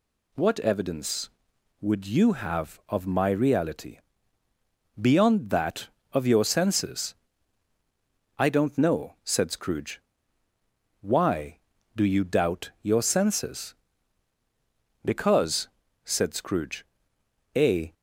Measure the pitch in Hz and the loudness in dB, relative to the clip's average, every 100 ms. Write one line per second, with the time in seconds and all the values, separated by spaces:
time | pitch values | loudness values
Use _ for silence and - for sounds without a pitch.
0 | _ _ _ - 196 226 110 101 90 80 | _ _ _ 0 0 2 0 0 -2 -6
1 | 69 - - _ _ _ _ _ 104 104 | -8 -8 -10 _ _ _ _ _ -2 -2
2 | 95 123 233 147 92 85 80 - _ 104 | 0 2 2 2 -4 -4 -6 -12 _ -4
3 | 95 92 95 98 135 113 82 76 67 60 | -2 2 2 2 2 2 -2 -8 -16 -20
4 | _ _ _ _ _ _ _ _ _ - | _ _ _ _ _ _ _ _ _ -2
5 | 113 156 220 220 107 92 80 - - _ | 4 6 4 2 0 0 0 -6 -16 _
6 | _ 135 127 110 104 - 190 - - - | _ 0 4 4 4 2 0 -2 -4 -8
7 | - _ _ _ _ _ _ _ _ _ | -10 _ _ _ _ _ _ _ _ _
8 | _ _ _ - 139 147 147 - 156 104 | _ _ _ -2 0 2 0 2 2 0
9 | 69 _ - - 87 - - 78 71 - | -4 _ -6 -2 -2 -4 -6 -6 -8 -16
10 | _ _ _ _ _ _ _ _ _ _ | _ _ _ _ _ _ _ _ _ _
11 | 98 135 175 82 73 - _ _ _ - | 0 2 2 -2 -8 -18 _ _ _ -2
12 | 104 98 90 98 85 90 - _ 101 113 | 0 2 0 0 0 -2 -12 _ -2 0
13 | - 185 208 - - 131 - _ _ _ | 0 0 0 -2 -8 -12 -14 _ _ _
14 | _ _ _ _ _ _ _ _ _ _ | _ _ _ _ _ _ _ _ _ _
15 | 113 110 202 180 82 - - _ _ _ | -6 0 2 4 2 -4 -6 _ _ _
16 | - - 90 - - 92 73 - _ _ | -8 -2 -2 -4 -4 -4 -4 -12 _ _
17 | _ _ _ _ _ - 147 90 80 _ | _ _ _ _ _ 0 2 0 -4 _